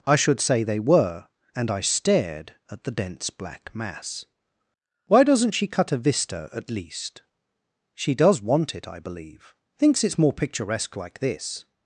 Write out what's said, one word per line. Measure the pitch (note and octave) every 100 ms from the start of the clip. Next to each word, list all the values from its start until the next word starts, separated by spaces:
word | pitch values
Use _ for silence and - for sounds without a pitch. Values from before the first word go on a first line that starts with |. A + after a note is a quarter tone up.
"I | -
should | C#3+ - C3+
say | - B2
they | A2 G#2+
were!" | A2 E3+ G2 E2+ - _ _
and | - A#2
I | G2
stared | - - - G3 F2+ D2+ D#2 _ _
at | G#2+
the | -
dense | A2+ F#2 F2 -
black | - F2+ - -
mass. | A2+ A2 D#2+ - - - _ _ _ _ _ _ _
"Why | _ G#3+
doesn't | C4+ C4 A#3
she | - G3
cut | - -
a | C3
vista, | C3+ - - E2+ D#2
at | B2 -
least?" | A2 E2 - - - _ _ _ _ _ _ _
"She | - -
does | C3 E3+ D#3
want | G2+ D3 E3
it, | F2 -
I | F2
believe. | D#2+ F2 D#2+ - - _ _ _
Thinks | D4+ C4+
it's | G#3 D#3+
more | D3+
picturesque | - D3 - G2+ A2 -
like | G2+ F2 -
this." | C3 E2 - - - _